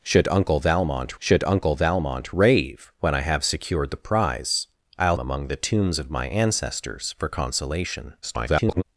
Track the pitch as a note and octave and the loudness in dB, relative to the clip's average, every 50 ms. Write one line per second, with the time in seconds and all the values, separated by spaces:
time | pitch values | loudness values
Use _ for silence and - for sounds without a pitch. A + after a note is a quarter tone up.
0 | _ - - F#2+ - - F2+ G2 F#2+ - D#2 D2 C#2+ E2 D#2+ F2+ F#2 D2+ C#2 B1+ | _ 4 4 4 4 6 2 2 2 2 0 2 2 2 2 2 2 0 -2 -4
1 | B1+ - - - - - G2 E2 - E2+ G2 F#2+ - D#2+ D2 - F2 D#2+ F2+ F#2+ | -6 -8 -10 -10 2 4 4 4 4 2 0 2 2 0 2 2 2 2 2 0
2 | D#2 C#2 C2 C2 - - - F2 G2+ A#2+ C3+ G2 - C2+ - - - - _ _ | -2 -2 -4 -6 -8 -6 2 4 6 6 6 4 2 -2 -10 -16 -20 -20 _ _
3 | - D#2+ C#2+ C2+ C#2 - D#2 D2 - - - D#2+ - - F#2 D#2 C#2+ C#2+ - - | 0 0 0 0 0 0 0 0 0 -2 -4 -4 -4 -2 -2 -2 -2 -2 -6 -10
4 | _ - G#2+ A2 G#2+ D2 B1 A#1+ - - - - - _ _ _ _ _ _ - | _ -2 0 0 0 0 -2 -6 -6 -4 -4 -4 -6 _ _ _ _ _ _ 0
5 | F2+ F2 E2+ C2 B1 C2 C2+ C#2 C#2+ C2+ C#2 - - - A2+ G#2+ G2 F#2 E2+ D#2 | 2 2 2 0 0 -4 -4 -4 -4 -6 -6 -6 -2 0 2 2 2 2 0 -2
6 | C#2+ B1+ D2 C2 B1+ B1+ - G#2+ A2+ A2 G#2 - - - - - - - - - | -4 -4 -4 -4 -4 -2 0 0 2 2 0 -2 -4 -4 -6 -8 -8 -10 -10 -8
7 | - - - _ - D#2 - - C#2 B1+ - - - C2+ D#2 F2 F2+ - - - | -10 -12 -6 _ -6 -4 -4 -4 -4 -4 -4 -4 -4 -2 -4 -4 -4 -4 -6 -8
8 | - C#2 - _ - - - - A1+ - D#2+ D2 A2+ A2 - F#2 - _ _ | -10 -14 -16 _ -14 -8 -6 -6 0 2 2 4 4 2 2 0 -4 _ _